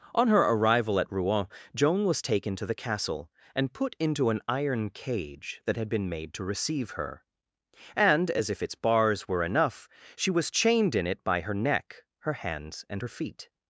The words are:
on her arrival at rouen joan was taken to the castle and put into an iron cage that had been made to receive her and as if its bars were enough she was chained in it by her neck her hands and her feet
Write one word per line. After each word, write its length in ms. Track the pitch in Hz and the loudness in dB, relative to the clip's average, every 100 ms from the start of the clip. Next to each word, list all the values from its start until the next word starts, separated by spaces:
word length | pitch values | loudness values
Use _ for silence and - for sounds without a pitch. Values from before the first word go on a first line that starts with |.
| - | -2
on 140 | - 247 | 2 4
her 140 | 214 | 6
arrival 580 | 104 110 110 120 110 98 | 6 4 4 4 4 0
at 120 | - | 2
rouen 360 | 95 90 104 101 - - | 0 2 0 -2 -10 -14
joan 300 | 117 147 190 | 0 2 2
was 160 | 202 156 | 0 0
taken 340 | - 104 107 95 | 0 -2 0 -4
to 80 | |
the 100 | 95 | -4
castle 560 | 113 120 107 - 76 78 _ - | -6 -4 -4 -4 -6 -8 _ -8
and 180 | - 135 | -4 -4
put 220 | - 269 - | -4 -6 -2
into 300 | 156 151 120 | -2 2 0
an 120 | 107 - | 0 -2
iron 420 | 131 143 120 107 | -4 -2 -2 -4
cage 720 | - - 117 73 73 - - | -6 -6 -6 -6 -10 -14 -8
that 120 | - 101 | -4 -2
had 120 | 110 | -2
been 200 | 110 95 | -2 -2
made 240 | 80 78 | -6 -8
to 100 | - | -8
receive 480 | 95 101 - 156 113 | -6 -4 -4 -4 -6
her 320 | - 69 71 _ _ _ _ _ _ - | -6 -8 -10 _ _ _ _ _ _ -8
and 340 | - 208 156 175 | 2 4 4 2
as 180 | - 104 | 0 -2
if 120 | 98 | -4
its 140 | 85 | -6
bars 520 | - 113 113 110 104 - | -2 2 4 4 2 -2
were 160 | 90 | -2
enough 440 | 85 123 147 - - - - | 0 2 0 -2 -20 -20 -20
she 160 | - - | -4 0
was 200 | 170 - | 0 0
chained 440 | - 226 233 202 | 0 2 4 2
in 120 | 110 87 | 2 0
it 160 | - | -2
by 180 | - 87 | 0 0
her 120 | 92 | 0
neck 500 | 101 127 113 _ - _ _ | -2 0 -2 _ -20 _ _
her 140 | 156 | -6
hands 520 | 143 90 76 78 - - | -4 -6 -6 -10 -16 -10
and 140 | 101 | -8
her 80 | 120 | -8
feet 400 | - 135 - - _ | -8 -12 -12 -20 _